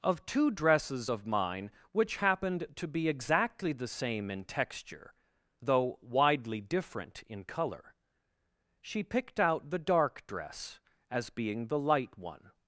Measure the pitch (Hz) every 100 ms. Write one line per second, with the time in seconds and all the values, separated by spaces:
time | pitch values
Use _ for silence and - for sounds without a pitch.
0 | - 170 - 277 302 190 160 151 - 135
1 | 113 113 110 107 90 92 101 _ _ 208
2 | 220 - 196 185 190 180 - - 160 156
3 | 160 139 120 165 233 - 180 135 123 -
4 | 123 110 101 95 95 - 131 - - 73
5 | - _ _ _ _ _ 120 131 123 -
6 | 117 120 147 147 113 110 101 180 - 107
7 | 73 - - 104 92 - 156 87 - _
8 | _ _ _ _ _ _ _ _ - 220
9 | - 233 - - 175 160 147 175 156 175
10 | 147 - - 95 76 - - - _ _
11 | _ 123 120 - 110 107 117 147 143 147
12 | 123 - 87 78 95 _